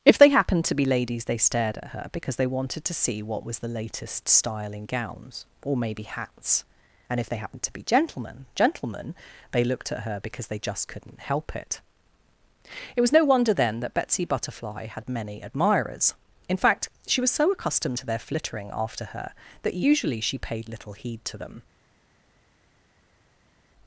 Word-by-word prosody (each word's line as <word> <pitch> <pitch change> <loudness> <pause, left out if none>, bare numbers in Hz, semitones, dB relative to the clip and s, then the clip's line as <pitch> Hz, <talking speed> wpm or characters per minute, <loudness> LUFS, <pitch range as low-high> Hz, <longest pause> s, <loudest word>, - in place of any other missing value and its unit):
If 285 - +10
they 285 0 +13
happened 190 -11 +4
to - - +2
be 140 -1 +3
ladies 125 -2 0
they 120 - -1
stared 110 -1 +3
at - - -12
her - - -9
because 130 - -5
they 130 - +2
wanted 130 +4 -4
to 175 - 0
see 120 -9 +1
what 110 0 -6
was 115 -1 -5
the 120 - -6
latest 115 -1 -6
style 105 -3 +5
in 105 0 -10
gowns, 120 -1 -6 0.2
or 140 -1 -1
maybe 110 -3 -3
hats. 110 - 0 0.5
And 125 -1 0
if 115 - -4
they 120 - -3
happened 120 +4 -10
to - - 0
be - - -11
gentlemen 135 - 0
gentlemen - - 0 0.3
they 120 - +3
looked 125 0 -2
at 110 - -5
her 105 -3 -5
because 115 +1 -8
they 105 - -6
just - - -4
couldn't - - -14
help - - -3
it. - - -6 1.1
It 240 - +4
was 240 - +4
no 315 +1 +9
wonder, 250 -6 +5
then, 115 - +1
that 120 - -6
Betsy - - +2
Butterfly 110 0 -5
had 115 - -11
many 105 -4 -6
admirers. 195 +9 +2 0.3
In - - +1
fact, - - +3 0.2
she - - +4
was 250 0 +4
so 305 +5 +4
accustomed 125 - 0
to 130 +2 -5
their 115 0 -1
flittering 110 -7 -6
after 110 +1 -4
her - - -9 0.3
that - - -1
usually 180 - +2
she 135 +4 0
paid 115 -2 -7
little 110 -2 -11
heed 115 +2 -9
to - - -6
them. - - -12
120 Hz, 185 wpm, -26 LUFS, 110-145 Hz, 1.1 s, they